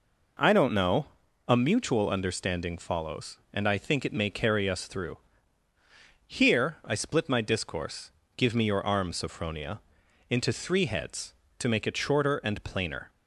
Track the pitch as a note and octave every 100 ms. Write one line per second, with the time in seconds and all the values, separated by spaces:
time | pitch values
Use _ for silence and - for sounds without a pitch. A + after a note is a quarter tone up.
0 | _ _ _ - D3+ G#3 C#3 G2+ F2+ A2+
1 | C#3+ _ _ _ - A#2+ B2+ A#3 - A#2
2 | G#2 G2 F#2 - G2 F2 E2+ E2+ - E2+
3 | D#2 D2+ - - _ - G#2 G2+ - C#3+
4 | - - G#2 - A#2 G#2+ G2 F#2 - G2
5 | E2 - _ _ _ _ _ _ _ -
6 | - _ _ - C4 C#3 C#3+ - - A2
7 | - D3+ D3+ B2 G#2+ A2 - E2 C#2+ -
8 | - _ _ - B2+ A2+ G#2+ G2 - G2+
9 | F2+ - D#2+ - E2 D#2+ D2 G#2 _ _
10 | _ _ _ B2 B2+ - - F#3 D#3 F#2+
11 | B1+ - - _ _ _ B2 G#2+ A2 -
12 | - C#3+ C#3+ C#3+ G#2+ G#2 - - F2 C2
13 | - _